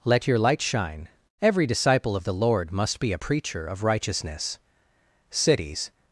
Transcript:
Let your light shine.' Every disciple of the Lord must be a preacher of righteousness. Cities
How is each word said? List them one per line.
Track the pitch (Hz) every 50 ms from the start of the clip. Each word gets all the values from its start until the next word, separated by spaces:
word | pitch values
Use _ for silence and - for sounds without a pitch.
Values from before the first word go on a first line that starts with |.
| _
Let | 120 120 123 -
your | 139 127 113
light | 107 120 147 - -
shine.' | - - 117 92 80 78 76 82 - _ _ _ _ _ _ 208
Every | 220 202 185 160
disciple | 117 117 - - 139 131 131 - 120 101
of | 95 90
the | 104 92
Lord | 92 113 117 117 98 87 80
must | 95 98 101 - - -
be | - 113 92
a |
preacher | 80 - - 143 151 - - - 85 80
of | 80 95 92 107
righteousness. | 110 110 107 - - 95 - - 82 76 82 - - - - _ _ _ _ _ _ _ _ _ _ _ _ _ _
Cities | - - - 160 147 117 82 73 76 - - - _ _ _ _